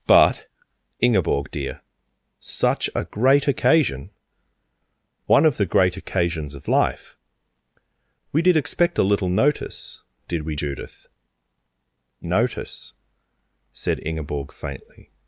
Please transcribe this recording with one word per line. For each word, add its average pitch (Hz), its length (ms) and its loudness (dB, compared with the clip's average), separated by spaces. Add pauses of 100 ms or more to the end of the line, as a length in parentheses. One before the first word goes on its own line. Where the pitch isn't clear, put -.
"But, 85 400 6 (520)
Ingeborg 85 520 2
dear, 69 300 -6 (580)
such - 560 -2
a 113 100 -2
great 135 420 2
occasion. 127 640 0 (1120)
One 135 200 4
of 151 120 2
the 104 80 2
great 92 320 2
occasions 80 580 -2
of - 120 -10
life. 120 480 -2 (1160)
We 156 100 0
did 165 160 2
expect - 400 0
a 104 60 2
little 98 260 2
notice, - 720 -2 (260)
did 80 160 -4
we, 78 120 -4
Judith?" 71 560 -8 (1120)
"Notice?" - 720 -4 (800)
said - 320 -4
Ingeborg 76 480 -4
faintly. - 580 -10 (160)